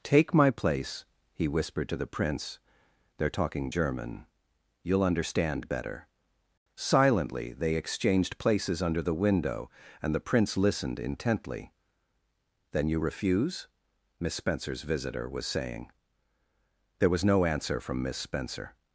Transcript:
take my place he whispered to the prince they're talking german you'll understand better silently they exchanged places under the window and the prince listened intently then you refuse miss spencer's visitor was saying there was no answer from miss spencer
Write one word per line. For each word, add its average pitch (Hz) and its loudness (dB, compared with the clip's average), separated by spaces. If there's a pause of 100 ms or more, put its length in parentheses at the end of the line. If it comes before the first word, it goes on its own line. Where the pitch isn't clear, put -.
take 151 6
my 143 8
place 71 -2 (280)
he 80 0
whispered 76 -2
to - -4
the 67 -4
prince - -4 (580)
they're 78 0
talking 73 -2
german 64 -4 (560)
you'll 95 2
understand 80 0
better 57 -6 (680)
silently 82 2
they 80 0
exchanged 92 0
places 98 0
under 82 0
the 82 0
window 78 0 (320)
and 78 0
the 76 0
prince - 2
listened 95 0
intently 67 -4 (960)
then 78 0
you 80 2
refuse 95 0 (520)
miss 82 -4
spencer's 69 -4
visitor 65 -4
was 64 -6
saying 62 -6 (1080)
there 95 4
was 87 2
no 98 6
answer 76 -2
from 64 -4
miss 65 -4
spencer - -8 (180)